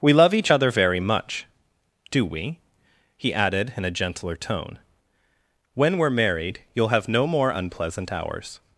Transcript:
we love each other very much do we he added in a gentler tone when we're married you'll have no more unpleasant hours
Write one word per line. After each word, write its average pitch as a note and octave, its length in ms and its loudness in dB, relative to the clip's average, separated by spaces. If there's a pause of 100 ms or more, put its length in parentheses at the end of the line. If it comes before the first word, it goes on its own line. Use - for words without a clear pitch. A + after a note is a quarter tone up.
we D3 120 6
love E3 200 8
each A3 180 2
other C3+ 220 6
very F2+ 300 2
much - 460 -4 (640)
do B2+ 160 0
we F2 360 -8 (560)
he A#2 160 -4
added G2+ 420 0
in F#2+ 100 -6
a F2+ 60 -2
gentler F2+ 460 -6
tone - 420 -8 (960)
when D#3 220 2
we're D#3+ 120 2
married F#2+ 520 0 (120)
you'll A2+ 160 0
have A2 200 0
no A#2+ 180 2
more C#3+ 240 0
unpleasant F2+ 640 -6
hours E2 480 -8 (160)